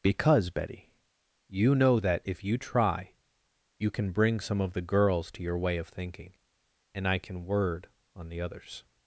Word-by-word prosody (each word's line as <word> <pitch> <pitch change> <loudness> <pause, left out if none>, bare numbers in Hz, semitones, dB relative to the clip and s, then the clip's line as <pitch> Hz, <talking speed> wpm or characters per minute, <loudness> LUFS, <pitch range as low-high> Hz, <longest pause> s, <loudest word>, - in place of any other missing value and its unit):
"Because, 100 - +4
Betty, - - -9 0.5
you 110 +9 +3
know 130 -3 +6
that 90 -5 0
if 95 0 -7
you 105 +4 0
try 100 -8 0 0.7
you 105 0 0
can 100 -2 -3
bring 110 +2 +2
some 100 0 -2
of 95 -2 -1
the 90 - -4
girls 90 -2 +2
to 90 - -11
your 85 0 -2
way 90 -1 -1
of 85 - -6
thinking 90 -1 -11 0.6
and 95 -1 -4
I 95 0 +2
can 90 -2 -11
word 95 -3 -1 0.3
on 85 -1 -13
the 85 +1 -7
others. 90 - -9
95 Hz, 180 wpm, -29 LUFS, 90-105 Hz, 0.7 s, know